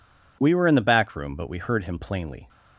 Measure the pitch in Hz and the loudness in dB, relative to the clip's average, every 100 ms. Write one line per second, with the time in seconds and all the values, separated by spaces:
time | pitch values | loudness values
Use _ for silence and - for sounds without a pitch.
0 | _ _ _ _ 143 180 175 139 110 117 | _ _ _ _ 2 4 4 4 4 2
1 | 104 - 71 71 78 87 - 113 87 87 | 2 -6 -10 -8 -8 -8 -4 -4 -4 -10
2 | - 95 80 65 - _ _ | -6 -8 -8 -12 -18 _ _